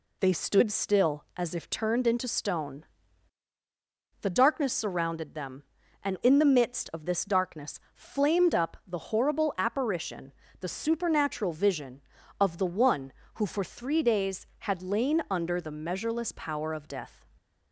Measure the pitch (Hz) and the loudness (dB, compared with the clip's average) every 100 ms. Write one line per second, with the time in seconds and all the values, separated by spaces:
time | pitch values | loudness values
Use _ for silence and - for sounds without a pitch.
0 | _ _ 190 175 - - 220 - - 202 | _ _ 2 2 2 2 2 0 0 2
1 | 170 147 _ - 175 170 - - 220 233 | 4 0 _ -6 -4 -4 -6 -4 0 2
2 | 233 233 247 - - 175 143 135 - _ | 2 0 -4 -4 -2 -4 -4 -10 -16 _
3 | _ _ _ _ _ _ _ _ _ _ | _ _ _ _ _ _ _ _ _ _
4 | _ _ 196 180 269 - 269 - 208 175 | _ _ -2 4 4 4 -4 -2 -4 -2
5 | 165 160 151 151 135 131 _ _ _ _ | -2 -4 -8 -8 -8 -10 _ _ _ _
6 | 202 190 247 277 294 262 240 - - 160 | -6 2 4 6 6 6 4 -2 -8 -6
7 | 156 180 - 190 185 151 147 - _ _ | -4 -4 0 0 0 -6 -12 -14 _ _
8 | - - 285 339 359 202 165 - - 170 | -8 0 2 4 4 2 0 -6 -10 -8
9 | - 220 277 294 311 - 202 277 240 175 | -2 0 0 0 -2 0 -2 0 -2 -2
10 | - - 135 _ - - 180 - 294 320 | -4 -12 -14 _ -20 -10 -8 -4 0 0
11 | 339 311 285 - 190 156 202 151 135 127 | 2 2 0 0 -4 2 0 0 -8 -12
12 | _ - - - 196 165 185 180 254 151 | _ -20 -20 0 0 2 -2 4 2 2
13 | 135 - - - 208 - 180 - 247 311 | -4 -14 -20 -4 -2 -2 -6 -8 -2 0
14 | 233 214 196 190 - _ - 180 185 202 | 2 2 0 -6 -14 _ -6 -4 -2 0
15 | 262 320 - 180 170 175 156 151 160 185 | 2 0 0 -2 0 -2 -4 -6 -6 -4
16 | 226 233 226 - - 151 156 156 147 131 | -4 -4 -6 -8 -6 -4 -4 -6 -8 -10
17 | 120 - _ _ _ _ _ | -10 -16 _ _ _ _ _